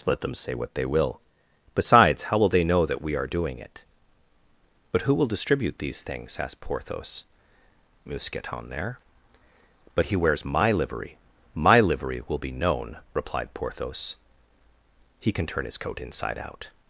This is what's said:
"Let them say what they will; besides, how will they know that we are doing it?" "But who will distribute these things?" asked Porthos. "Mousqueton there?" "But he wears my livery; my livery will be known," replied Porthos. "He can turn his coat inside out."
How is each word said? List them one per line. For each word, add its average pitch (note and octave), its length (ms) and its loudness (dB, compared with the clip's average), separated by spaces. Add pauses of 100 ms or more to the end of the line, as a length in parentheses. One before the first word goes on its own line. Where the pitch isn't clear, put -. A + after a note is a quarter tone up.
"Let C#2 160 0
them C2 140 -6
say - 200 -4
what A#1 180 -6
they C2 120 -2
will; C2+ 360 0 (540)
besides, G#2+ 480 6
how G#2+ 160 0
will G#2 100 6
they F2 140 4
know E2+ 240 4
that C#2+ 160 -4
we D2+ 120 -2
are C2+ 120 -4
doing C#2+ 320 -4
it?" - 260 -18 (1040)
"But - 120 0
who C#3 100 2
will D3+ 140 2
distribute A2 500 0
these - 240 -6
things?" A#1+ 380 -8
asked C#2+ 200 -8
Porthos. - 680 -8 (800)
"Mousqueton B1 600 -6
there?" F2+ 320 -6 (920)
"But E2+ 120 4
he G2+ 80 0
wears E2 300 2
my D#2+ 260 2
livery; C2+ 460 -2 (380)
my F#2+ 260 8
livery C2+ 400 0
will D2 180 -4
be C#2 120 -6
known," B1+ 480 -2 (160)
replied B1 400 -4
Porthos. - 600 -6 (1040)
"He A2 100 2
can F2 160 -2
turn C2 200 -4
his - 120 -6
coat - 220 -8
inside B1 380 -4
out." - 320 -12 (180)